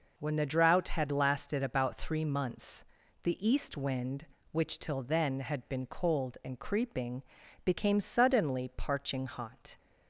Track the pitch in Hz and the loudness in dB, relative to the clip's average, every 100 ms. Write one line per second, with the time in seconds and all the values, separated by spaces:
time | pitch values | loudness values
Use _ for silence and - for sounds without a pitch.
0 | _ _ 151 151 147 156 165 180 - - | _ _ -2 0 0 4 6 6 4 0
1 | 143 143 139 143 - 143 131 139 107 - | 2 2 2 2 -2 -4 -2 0 0 -2
2 | - 156 156 139 131 - - - - - | -2 0 0 0 -2 -6 -12 -14 -16 -20
3 | _ _ - - 208 277 - 151 135 127 | _ _ -4 0 2 2 0 -4 -2 -2
4 | 127 139 - _ _ 160 160 - - 135 | -4 -6 -10 _ _ -2 -2 -4 -4 -4
5 | 123 160 151 135 127 143 - 131 131 - | 0 0 0 -2 -4 -6 -4 -6 -6 -2
6 | 175 151 127 - 139 127 - 208 247 - | 0 0 -2 -8 -10 -8 -2 -2 0 -4
7 | 120 123 - - - - - 175 208 202 | -4 -6 -10 -20 -20 -4 -2 2 2 2
8 | - - 254 233 151 127 127 - - 139 | 2 4 4 4 2 -2 -4 -4 -2 0
9 | - 131 131 - 113 - - - _ _ | -2 -4 -6 -6 -10 -10 -18 -20 _ _